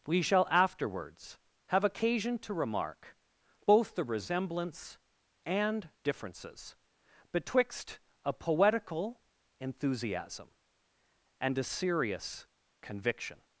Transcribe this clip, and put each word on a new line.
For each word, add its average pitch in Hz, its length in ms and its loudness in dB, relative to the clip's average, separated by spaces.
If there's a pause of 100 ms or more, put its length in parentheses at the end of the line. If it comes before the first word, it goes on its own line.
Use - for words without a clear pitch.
We 170 160 4
shall 185 260 6
afterwards 101 880 0 (300)
have 190 160 2
occasion 226 560 0
to - 140 -8
remark 107 640 -4 (520)
both 214 280 6
the 175 80 -2
resemblance 170 920 -4 (480)
and 208 440 -2 (140)
differences - 720 -6 (560)
betwixt - 680 0 (260)
a 139 80 0
poetical 196 880 2 (380)
enthusiasm, 113 920 -4 (920)
and 135 180 0
a 131 60 -2
serious 139 840 -2 (340)
conviction. 104 600 -4 (180)